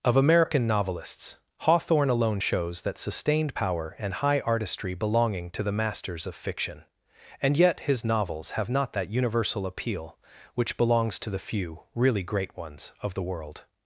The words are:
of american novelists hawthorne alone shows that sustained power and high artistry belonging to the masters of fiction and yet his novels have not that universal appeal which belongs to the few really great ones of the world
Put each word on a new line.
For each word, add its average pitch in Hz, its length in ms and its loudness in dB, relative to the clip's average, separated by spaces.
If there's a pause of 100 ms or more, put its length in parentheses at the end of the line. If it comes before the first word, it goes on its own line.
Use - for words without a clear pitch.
of 123 140 4
american 147 480 4
novelists 95 720 0 (220)
hawthorne 160 500 4
alone 113 300 2
shows 90 460 0
that 98 140 -2
sustained 151 580 0
power 85 440 -2
and 98 160 -4
high 143 280 0
artistry 110 520 -2
belonging 107 580 0
to - 120 -4
the 101 80 0
masters 104 560 -4
of 90 80 -6
fiction 80 500 -6 (560)
and 143 160 2
yet 175 240 4
his 127 240 0
novels 95 460 0
have 101 180 -2
not 131 240 -2
that 95 160 -2
universal 113 560 0
appeal 90 540 -6 (340)
which - 240 -2
belongs 117 440 2
to 107 100 -4
the 95 80 -2
few 85 420 -4 (140)
really 117 280 2
great 95 320 -4
ones 78 460 -10
of 98 140 -4
the 98 80 -2
world 82 420 -8 (200)